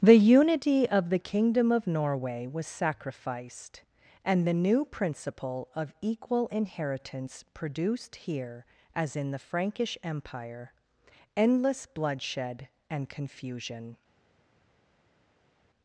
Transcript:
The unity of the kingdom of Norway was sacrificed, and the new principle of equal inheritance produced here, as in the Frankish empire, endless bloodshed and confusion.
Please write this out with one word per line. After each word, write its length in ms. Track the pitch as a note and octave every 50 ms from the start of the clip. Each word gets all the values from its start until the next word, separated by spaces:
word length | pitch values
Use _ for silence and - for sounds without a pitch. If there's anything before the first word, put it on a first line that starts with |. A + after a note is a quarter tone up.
| F#3
The 140 | G3+ A#3
unity 720 | A3+ G3+ A3 B3 C4+ D4+ E4 E4 C#4 - D4 C#4 C4+ B3+ -
of 220 | G3+ G3 F3 E3+
the 80 | F#3 F3
kingdom 520 | _ - - G#3 A3 A#3 A3 B3 A#3 A#3
of 160 | A#3 A#3 -
Norway 600 | F#3 E3 D#3 D3+ C#3+ C#3 C3 B2+ B2+ A#2+ A#2+ B2
was 200 | B2+ C#3+ E3 D#3
sacrificed, 1160 | - - - F3+ D#3 D3 - - C#3 - - - C#3 B2 B2 B2 B2 - - - - - - _ _ _ _ _ - - _ _
and 240 | F#3+ F#3+ F3+ E3+ F3
the 60 | F3
new 320 | E3+ F3 F#3+ A3 C4+ D4
principle 840 | - - - G#3 E3 C#3+ - - C#3+ - - - C3 B2+ C3 B2 _ _
of 160 | D#3+ D#3 C#3+ - _
equal 480 | - G#3+ A3+ - - - A#3+ A#3+ A#3+ -
inheritance 960 | G#3+ G#3+ A3 F#3 - - D#3 C#3+ C3+ C3+ _ - - C3+ C3 C3 - - - _
produced 640 | _ - E3 D#3 C3+ D#3+ E3 G3+ A#3 B3 - - -
here, 480 | - - - D#3+ C3+ B2+ A#2+ A#2+ A#2+ A#2+ _ _ _ _ _ _
as 180 | E3 D#3+ C#3 -
in 180 | D3+ C#3+ C#3
the 60 | C#3 C3
Frankish 600 | - - - F3 F#3 G3+ G#3 - D#3+ D3 - -
empire, 680 | - E3+ D#3 D3 - - - B2+ A#2 A#2 A#2 A#2+ B2 - _ _ _ _ _ _ _ - - - - _ _
endless 500 | G#3 G#3+ A#3+ B3+ B3+ B3 C4+ C4+ - -
bloodshed 840 | _ _ D#3 D#3 D3 C#3 C3 - - - C#3 B2+ B2 B2 A#2+ C3+ - _ _ _ _
and 200 | D#3+ D3 C3+ -
confusion. 880 | - - C#3+ C3+ - - - B2+ B2 A#2+ - - A#2+ A#2 A2+ A#2 A#2 _ _ _ _ _ _ _ _ _ _ _ _ _ _ _ _ _ _ _ _ _ _ _ _ _ _ _ _ _ _ _ _ _ _ _ _ _